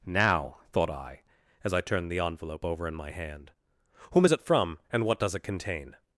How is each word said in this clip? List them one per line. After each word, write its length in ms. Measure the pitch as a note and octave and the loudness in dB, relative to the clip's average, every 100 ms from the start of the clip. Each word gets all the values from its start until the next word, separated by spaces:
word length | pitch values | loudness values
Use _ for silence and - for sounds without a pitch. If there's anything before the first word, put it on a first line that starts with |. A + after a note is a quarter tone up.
"Now," 540 | - F#2 G#2+ E2+ C#2 - _ | -2 2 4 2 0 -12 _
thought 160 | - D#2+ | 0 0
I, 320 | C#2+ C2+ C#2 _ _ _ _ | -2 -12 -16 _ _ _ _
as 100 | G#2 | -2
I 80 | F2+ | -2
turned 300 | - G2 E2+ | 0 -2 -2
the 60 | F2 | -2
envelope 480 | E2+ E2 E2 D#2 | -2 -4 -10 -6
over 220 | F2 E2 E2+ | -6 -4 -6
in 80 | |
my 160 | D#2+ D2+ | -8 -10
hand, 400 | E2 D#2 D2 C#2 _ _ _ _ _ - | -10 -10 -12 -18 _ _ _ _ _ 2
"whom 120 | F#3 | 6
is 80 | F3+ | 6
it 100 | D#3+ | 4
from, 380 | - D#3 F2 D#2+ _ | 2 2 2 -4 _
and 120 | A#2+ | -2
what 140 | A2 A2+ | 0 0
does 160 | G2+ | 0
it 80 | G2 | -2
contain?" 540 | - F#2+ - E2 B1+ - _ | -6 -6 -6 -8 -10 -20 _